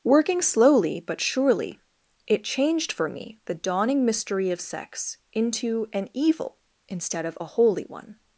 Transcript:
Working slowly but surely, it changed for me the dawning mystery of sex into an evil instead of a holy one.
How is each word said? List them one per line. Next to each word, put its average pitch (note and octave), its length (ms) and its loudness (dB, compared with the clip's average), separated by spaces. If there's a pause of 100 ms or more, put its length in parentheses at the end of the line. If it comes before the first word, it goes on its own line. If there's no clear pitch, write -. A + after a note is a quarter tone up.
Working D4+ 380 4
slowly A3 580 4
but - 220 -6
surely, - 580 0 (460)
it G#3+ 180 0
changed D#4 480 -2
for D#3+ 160 -4
me - 380 -12
the F#3 80 -6
dawning G3+ 500 0
mystery G3 460 0
of F3 100 -2
sex - 580 -10 (140)
into A3+ 640 -2
an G3 180 -4
evil D#4 460 0 (320)
instead E3+ 360 -6
of E3 120 -6
a E3+ 80 -10
holy G#3+ 400 2
one. - 340 -16 (180)